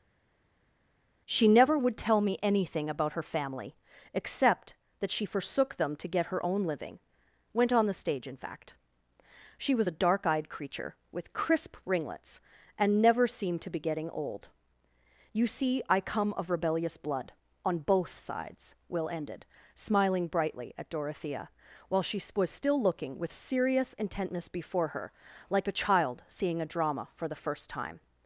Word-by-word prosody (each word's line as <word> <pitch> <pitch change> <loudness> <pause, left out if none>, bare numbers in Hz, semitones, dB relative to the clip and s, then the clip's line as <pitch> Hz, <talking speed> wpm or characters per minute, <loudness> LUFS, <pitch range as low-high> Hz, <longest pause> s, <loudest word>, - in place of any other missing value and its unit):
She 220 -3 +6
never 255 +8 +8
would 250 -4 +1
tell 215 -1 +3
me 200 -2 +1
anything 185 -7 +1
about 150 0 -1
her 165 - -4
family, 135 -5 -5 0.4
except - - +2 0.2
that 200 -2 -3
she 210 - +1
forsook 210 +7 0
them 150 -3 -1
to 180 - -7
get 170 -1 0
her 185 - -3
own 190 +3 0
living, 155 -6 -6 0.5
went 245 +1 +3
on 230 -3 +6
the 200 - 0
stage, 140 -7 +1
in 130 0 -10
fact. - - -13 0.8
She 275 - +2
was 220 -4 +2
a 180 - +1
dark 180 +4 +2
eyed 155 -1 +1
creature, 145 -3 -8 0.2
with - - -9
crisp 325 -1 +1
ringlets, 180 -4 -1 0.4
and 205 0 +4
never 235 +2 +7
seemed 190 -8 0
to - - -8
be 165 - -4
getting 155 +1 -3
old. 140 -9 -7 0.8
You 230 +2 +2
see 255 +2 +2
I 190 - +6
come 205 +1 -1
of 180 - -5
rebellious 165 -1 0
blood 140 -5 -5 0.3
on 175 - +1
both 180 +3 +1
sides," - - -4
Will 165 -2 -3
ended, 160 -4 -8 0.3
smiling 195 -4 +2
brightly 155 -8 -3
at - - -11
Dorothea, 150 -2 -6 0.4
while 190 0 +2
she 200 +2 -2
was 190 -4 +2
still 285 0 +3
looking 175 - -1
with 170 -1 -6
serious 260 0 +2
intentness 190 -4 -3
before 175 -1 -2
her, - - -8 0.4
like 195 +1 +1
a 200 - -1
child 175 -11 +2
seeing 170 -4 -1
a 160 - -3
drama 155 -3 -2
for 165 - -5
the 155 - -7
first 150 -1 -5
time. - - -7
180 Hz, 165 wpm, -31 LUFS, 160-210 Hz, 0.8 s, never